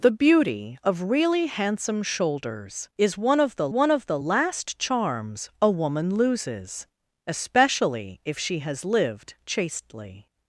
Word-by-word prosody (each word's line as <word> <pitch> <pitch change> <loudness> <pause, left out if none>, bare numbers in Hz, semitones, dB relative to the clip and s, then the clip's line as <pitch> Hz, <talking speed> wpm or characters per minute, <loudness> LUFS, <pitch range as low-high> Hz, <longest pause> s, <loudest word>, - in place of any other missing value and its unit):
The 245 - +8
beauty 220 - +3
of 185 -2 0
really 335 - +2
handsome 210 -4 -2
shoulders 135 - -4
is 205 -2 +2
one 270 +7 +3
of 285 -6 +2
the 150 -5 -2
one 285 +5 +3
of 295 -6 +2
the 150 -4 -2
last 270 - -1
charms 120 - -2
a 215 - +7
woman 160 -1 -1
loses, 205 - -2 0.4
especially 120 - +2
if 150 0 -5
she 180 -3 -2
has 145 -2 -7
lived 180 - -1
chastely. 110 - -6
185 Hz, 135 wpm, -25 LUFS, -, 0.4 s, The